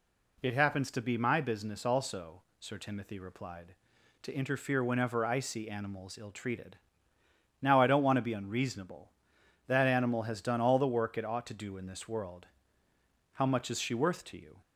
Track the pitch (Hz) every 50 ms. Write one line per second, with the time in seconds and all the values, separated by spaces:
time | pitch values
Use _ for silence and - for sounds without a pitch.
0 | _ _ _ _ _ _ _ _ - 127 117 135 147 143 - 147 131 - - 131
1 | 110 127 120 113 117 120 143 165 143 123 113 104 104 107 104 98 - 120 123 135
2 | 131 - - 95 85 80 80 90 _ _ _ _ - - 110 98 - - 104 98
3 | 95 - 107 95 92 92 - - 104 90 87 87 85 87 90 _ _ _ _ _
4 | _ _ _ _ - - - 139 131 - 139 131 - - 139 131 123 120 123 123
5 | 123 120 117 117 113 117 120 135 127 - - 113 107 110 104 104 101 98 98 92
6 | 92 95 - 110 107 104 101 - - 127 117 104 - 92 90 _ _ _ _ _
7 | _ _ _ _ _ _ _ _ _ _ _ _ - 135 139 131 127 123 139 147
8 | 139 135 131 123 110 117 110 101 98 98 107 123 135 131 - 98 92 87 90 76
9 | 80 _ _ _ _ _ _ _ _ _ _ _ _ - 127 135 135 131 127 127
10 | 123 120 120 113 107 113 113 101 - 123 120 117 117 123 131 131 143 135 120 117
11 | 113 110 - 113 110 107 113 120 - - 107 101 107 101 95 95 95 92 92 -
12 | - - 113 110 101 90 90 87 - - _ _ _ _ _ _ _ _ _ _
13 | _ _ _ _ _ _ _ - 135 131 131 120 - - 120 - - - 123 117
14 | 143 175 170 - - - - 87 87 76 - 104 _ _ _